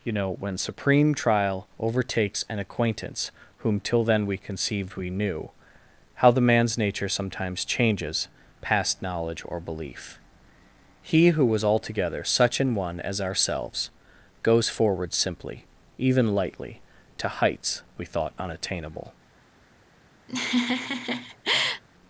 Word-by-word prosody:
You 115 - -4
know, 95 -3 -2
when 95 -1 -5
supreme 145 +8 +3
trial 100 -6 +1
overtakes 115 -2 0
an 110 - -5
acquaintance 110 +3 -3 0.3
whom 105 -2 0
till 115 +2 +1
then 110 -2 +3
we 100 -1 -2
conceived 100 -1 -3
we 90 -1 -5
knew, 100 +1 -4 0.6
how 125 - +8
the 130 +2 +2
man's 120 -1 +5
nature 100 -3 -1
sometimes 95 -2 -2
changes 110 -6 0 0.4
past - - +1
knowledge 85 -3 -5
or 85 - -7
belief. 80 -5 -10 0.9
He 165 +2 +6
who 155 -5 +4
was 110 -2 +1
altogether 105 +1 0
such 120 -1 +4
an 135 -2 +2
one 90 -5 -4
as 100 +3 -4
ourselves 95 0 +1 0.5
goes 115 0 +5
forward 95 -6 0
simply, - - 0 0.3
even 130 -4 +3
lightly, 100 - -4 0.4
to - - -1
heights - - 0 0.2
we - - -6
thought - - -4
unattainable. 80 -4 -7
105 Hz, 120 wpm, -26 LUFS, 95-115 Hz, 0.9 s, how